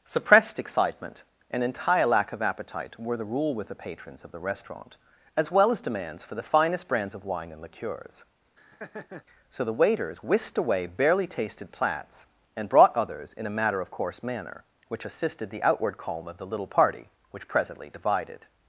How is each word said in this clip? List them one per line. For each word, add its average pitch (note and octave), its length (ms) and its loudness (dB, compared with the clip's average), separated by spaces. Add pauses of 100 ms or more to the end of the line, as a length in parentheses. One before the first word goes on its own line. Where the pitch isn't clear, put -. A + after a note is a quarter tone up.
Suppressed - 520 6
excitement - 640 -2 (280)
and B2 120 0
entire C#3+ 440 2
lack A2 260 2
of G#2+ 80 -6
appetite F#2 580 -4
were A#2 180 -4
the A2+ 80 -6
rule C3+ 280 -2
with G#2 140 -6
the G2 80 -10
patrons D#2 500 -12
of D#2+ 60 -16
the E2+ 80 -12
restaurant, - 580 -8 (400)
as D#3 140 0
well G3 180 8
as A#3+ 100 0
demands F#2 440 -6
for - 120 -12
the G#2+ 80 -6
finest D#3+ 440 2
brands G#2 260 -2
of G2 100 -12
wine E2+ 280 -6
and D#2 100 -14
liqueurs, - 640 -10 (1200)
so - 140 -6
the A2 100 -2
waiters B2+ 500 2
whisked F3 340 0
away G#2 280 2
barely D3 420 2
tasted - 440 -6
plats, - 560 -4 (280)
and G#2+ 140 -6
brought D#3 260 8
others F2 380 -2
in A2 120 -8
a G#2 100 -4
matter G#2 260 0
of F2 80 -8
course F2+ 340 -6
manner, A#2 400 -8 (240)
which - 180 -8
assisted A2 440 -6
the G#2+ 140 -8
outward A2 340 2
calm E2 300 -6
of F2 100 -12
the F#2+ 80 -10
little G2+ 220 -4
party, E2 420 2 (220)
which - 160 -12
presently D2+ 420 -2
divided. F2+ 560 -2 (220)